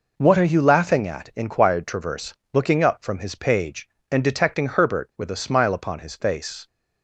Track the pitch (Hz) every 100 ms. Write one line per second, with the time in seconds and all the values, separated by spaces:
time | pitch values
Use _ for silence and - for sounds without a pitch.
0 | _ _ 139 185 175 165 143 147 175 143
1 | 95 71 - - 113 - 104 87 80 98
2 | 85 71 - _ _ 139 135 156 156 -
3 | - 98 98 - - 110 80 - - _
4 | _ 135 135 135 165 - 139 - 165 87
5 | - - 98 92 - 131 117 92 - 82
6 | 80 - 107 78 - - - _ _ _